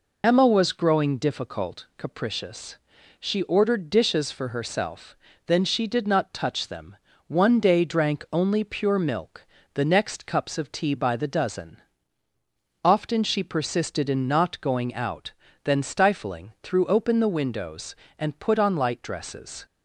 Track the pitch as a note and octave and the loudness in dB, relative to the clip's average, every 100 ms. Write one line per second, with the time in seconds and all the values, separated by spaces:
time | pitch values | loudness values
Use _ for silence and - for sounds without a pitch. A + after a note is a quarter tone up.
0 | _ _ A3 B3 C4 G3+ F3+ - E3 D#3 | _ _ 4 6 8 6 4 2 4 4
1 | C#3+ C3 D3 - A#2+ - F2+ - - - | 2 0 -2 -2 -8 -4 -6 -6 -20 -12
2 | C#3+ - - - F2+ - - - _ _ | -12 -6 -6 -6 -10 -14 -16 -18 _ _
3 | - _ - G3+ - F3+ G#3+ A#3 D#3 G#3 | -20 _ -6 -4 2 2 4 0 2 2
4 | A#3 E3 C#3+ - B2+ A#2+ A2 - F2 F2+ | 2 0 -4 -6 -6 -6 -4 -4 -4 -8
5 | - _ _ _ - F3 F#3+ - A3+ A#3+ | -20 _ _ _ 0 0 2 -2 -2 -2
6 | G#3 F#3+ - - C3+ - - E2 D#2 - | 2 0 0 -6 -4 -4 -10 -12 -14 -20
7 | _ _ _ D3+ G#3 A#3+ G3 F3 E3 E3 | _ _ _ 2 4 4 4 4 2 0
8 | D3+ D3 - D#3+ F#3+ G#3+ G#3 - G#3 G3+ | 0 -2 -2 -2 0 0 -2 -2 0 0
9 | D#3 G#2+ D#2+ - _ _ _ - D3 F#3 | 0 -2 -8 -20 _ _ _ -2 4 2
10 | A3 - - D#3 - - D3 - D3+ C3+ | 2 -10 -4 -4 -2 -8 -8 -6 -4 0
11 | B2+ A#2+ C#3+ E3 A#2+ - E2 - _ _ | 0 0 -2 -2 -2 -6 -14 -18 _ _
12 | _ _ _ _ _ _ _ _ E3+ G#3 | _ _ _ _ _ _ _ _ 4 4
13 | - A3+ G#3+ - F3+ D#3+ D3 F3 D#3+ - | 2 -2 0 -2 -2 -4 -2 -2 -2 -2
14 | C#3 C3+ B2+ D3+ F3 - C#3 B2+ B2 A#2 | 0 0 2 2 0 -2 -2 -2 -2 -4
15 | A#2 D#2 - _ _ _ - C#3+ C3+ - | -6 -6 -14 _ _ _ 0 0 0 2
16 | G3 G3+ G#2 E2+ G2 _ - F#3 F3+ G#3 | 2 2 -8 -10 -12 _ -2 0 2 2
17 | A3+ A#3 A3 E3 C3+ G#2+ E2+ D#2 - - | 2 2 2 0 -2 -4 -8 -10 -16 -18
18 | - - D3+ - - A3 G3+ F3 B2 B2 | -20 -6 -6 -4 -2 2 2 2 0 -2
19 | - F2 - - - - - _ | -8 -8 -10 -16 -16 -18 -18 _